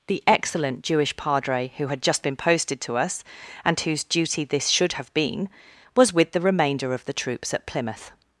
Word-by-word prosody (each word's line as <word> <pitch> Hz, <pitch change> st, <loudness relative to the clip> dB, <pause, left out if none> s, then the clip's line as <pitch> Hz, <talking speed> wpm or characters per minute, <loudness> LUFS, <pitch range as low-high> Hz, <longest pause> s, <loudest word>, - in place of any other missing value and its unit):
The 195 Hz, -2 st, -2 dB
excellent 150 Hz, -, +2 dB
Jewish 150 Hz, -5 st, +1 dB
Padre 130 Hz, -3 st, -1 dB
who 145 Hz, -, -3 dB
had 140 Hz, -2 st, -5 dB
just 165 Hz, +3 st, +2 dB
been 145 Hz, -2 st, -2 dB
posted 160 Hz, -3 st, +1 dB
to 120 Hz, -, -4 dB
us, 170 Hz, +8 st, -1 dB, 0.4 s
and 170 Hz, -2 st, +2 dB
whose 155 Hz, -3 st, -1 dB
duty 165 Hz, -1 st, 0 dB
this 140 Hz, -1 st, -1 dB
should 180 Hz, -1 st, +4 dB
have 140 Hz, -4 st, -9 dB
been, 195 Hz, +6 st, -1 dB, 0.5 s
was 250 Hz, -5 st, +7 dB
with 165 Hz, -1 st, +4 dB
the 180 Hz, -, -1 dB
remainder 145 Hz, -8 st, +1 dB
of 125 Hz, -, -6 dB
the -, -, -5 dB
troops -, -, -4 dB
at -, -, -3 dB
Plymouth. -, -, -7 dB
155 Hz, 195 wpm, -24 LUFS, 135-170 Hz, 0.5 s, was